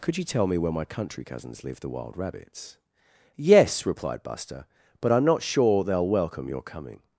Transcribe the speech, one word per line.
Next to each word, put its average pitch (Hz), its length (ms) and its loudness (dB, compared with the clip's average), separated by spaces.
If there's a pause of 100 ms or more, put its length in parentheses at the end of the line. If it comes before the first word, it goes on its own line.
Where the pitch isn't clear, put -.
Could 170 160 -2
you 185 60 -4
tell 110 240 0
me 92 100 0
where 85 140 0
my 80 120 -4
country - 400 -8
cousins 62 400 -14
live 65 160 -10
the 69 100 -10
wild 60 280 -10
rabbits?" - 600 -12 (580)
"Yes," 156 500 6
replied 71 380 -4
Buster, 65 420 -12 (360)
"but 117 100 2
I'm 123 140 4
not 160 160 4
sure 107 420 4
they'll 90 240 0
welcome 85 400 0
your 67 140 -8
coming. 64 400 -14 (160)